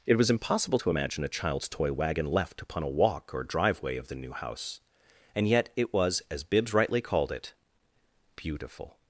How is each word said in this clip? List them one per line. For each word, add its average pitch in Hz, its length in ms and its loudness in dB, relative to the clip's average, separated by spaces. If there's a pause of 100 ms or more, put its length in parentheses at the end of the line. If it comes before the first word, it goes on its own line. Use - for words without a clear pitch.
It 123 100 6
was 117 160 4
impossible 127 480 0
to - 120 0
imagine 71 360 0
a 71 60 -4
child's 71 380 -2
toy 71 240 -2
wagon 78 340 0
left 82 360 -2
upon - 220 -6
a 69 60 -2
walk 78 440 2
or 65 80 -4
driveway 80 540 0
of 65 120 -8
the 67 80 -10
New 64 160 -10
House, - 480 -10 (540)
and 104 140 2
yet 117 260 4
it 120 200 -2
was 92 360 2
as 76 140 -8
Bibbs 110 300 2
rightly 110 260 4
called 78 320 0
it - 220 -10 (840)
"beautiful." - 600 -10 (120)